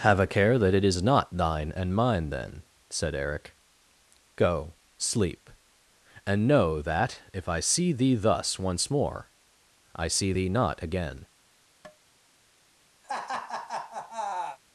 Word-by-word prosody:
"Have 105 -2 +6
a 95 - +6
care 105 +5 +4
that 95 -5 +4
it 100 0 +4
is 90 -3 +3
not 130 -7 +3
thine 80 -3 -1
and 90 0 -3
mine, 100 - +1
then!" 70 -4 -8 0.3
said - - -2
Eric. - - -6 0.8
"Go, - - +1 0.2
sleep; - - -1 0.8
and 100 +3 +1
know 85 - +4
that, 80 +2 -1 0.2
if - - -8
I - - -1
see 175 +1 +4
thee 130 -3 +3
thus 110 -1 +1
once 90 -2 -1
more, 140 -3 -2 0.7
I 80 - -3
see 95 +4 +2
thee 95 0 0
not 95 - 0
again." - - -6
95 Hz, 120 wpm, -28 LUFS, 85-115 Hz, 0.8 s, Have